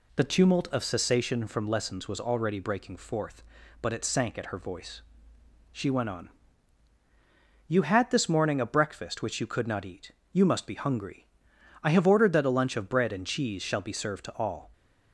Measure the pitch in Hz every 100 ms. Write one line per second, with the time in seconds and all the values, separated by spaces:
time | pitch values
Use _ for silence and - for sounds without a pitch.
0 | _ - 127 - 185 180 - 135 - 120
1 | - 123 - 120 107 120 104 110 - 95
2 | - 98 113 120 110 101 92 98 - 90
3 | - 113 95 - - - - - 117 113
4 | - 143 117 - - 95 98 87 - -
5 | - - - - - _ _ - 143 131
6 | 113 87 - _ _ _ _ _ _ _
7 | _ _ _ _ _ _ _ 170 147 220
8 | 247 - - 160 156 139 117 151 151 -
9 | 85 - 113 - 92 - 113 104 95 85
10 | - _ _ 175 190 120 - 104 143 123
11 | 95 - _ _ _ _ - - 156 175
12 | 180 208 214 160 139 127 131 120 95 127
13 | 117 98 92 - 127 95 - 110 95 98
14 | 107 95 - - 107 80 - _ _ _
15 | _